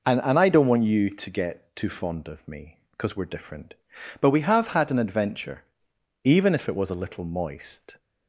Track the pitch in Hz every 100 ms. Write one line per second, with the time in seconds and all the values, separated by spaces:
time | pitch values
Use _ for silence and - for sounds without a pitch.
0 | - 123 131 143 190 160 135 120 110 107
1 | 101 101 - 95 87 - _ - 101 -
2 | 90 82 78 80 - 73 76 _ _ -
3 | 104 - 87 82 - 76 73 - _ -
4 | - - 143 151 147 226 226 170 147 131
5 | 107 101 104 - 73 69 _ _ _ _
6 | _ _ 131 170 196 160 - 95 95 87
7 | 92 - 85 87 82 69 - - - -
8 | _ _